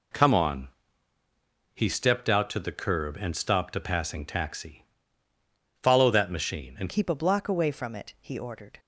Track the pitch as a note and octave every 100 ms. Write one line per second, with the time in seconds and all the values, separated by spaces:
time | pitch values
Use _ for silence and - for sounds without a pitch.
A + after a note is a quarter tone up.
0 | _ - C#3+ G#2 D#2+ C2+ C2 _ _ _
1 | _ _ _ _ _ _ _ - G#2 -
2 | B2+ A#2+ - G#2 G2+ G#2 F2 - - E2+
3 | D2+ C#2+ F#2+ D#2+ - G2 E2+ - - F2
4 | E2 D#2 D2 F2+ D#2+ - D#2+ D2+ _ _
5 | _ _ _ _ _ _ _ _ B2+ C3
6 | C3 G#2+ F2+ E2+ - D#2+ - - F#2 -
7 | F#3 C#3+ E3 G3+ G3+ F3+ D#3 C3+ A#2+ A2
8 | - - - B2+ A#2+ A2+ G#2 -